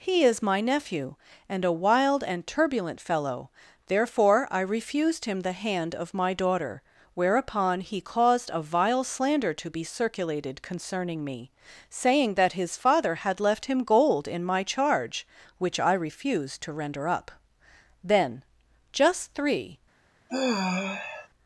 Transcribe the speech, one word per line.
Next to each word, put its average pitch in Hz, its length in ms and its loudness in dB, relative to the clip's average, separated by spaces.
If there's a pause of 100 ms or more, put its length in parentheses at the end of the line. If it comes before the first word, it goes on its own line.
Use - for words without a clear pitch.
He 370 220 4
is 240 180 4
my 196 200 2
nephew, 220 520 -2 (340)
and 190 160 -2
a 180 80 2
wild 240 520 2
and 180 240 -4
turbulent 254 520 -2
fellow, 139 520 -4 (340)
therefore 214 640 4
I 185 120 -2
refused 285 640 -2
him 190 160 -4
the 185 100 -4
hand 180 420 -4
of 170 220 -8
my 185 180 0
daughter, 180 480 -2 (320)
whereupon 190 680 0
he 185 200 -8
caused 240 500 2
a 160 120 -4
vile 185 400 2
slander 254 500 0
to - 160 -10
be 160 140 -8
circulated 160 800 -4
concerning 175 600 -6
me, 131 280 -8 (360)
saying 254 460 2
that 185 200 4
his 175 240 -4
father 254 360 2
had 185 260 -4
left 208 260 0
him 262 180 -2
gold 220 440 4
in 175 160 -4
my 185 200 -2
charge 196 640 -2 (320)
which 180 200 -2
I 156 140 4
refused 165 680 -4
to 160 100 -10
render 147 340 -6
up. 170 220 -2 (760)
Then, 165 400 2 (500)
just - 400 2
three 254 480 -4 (1700)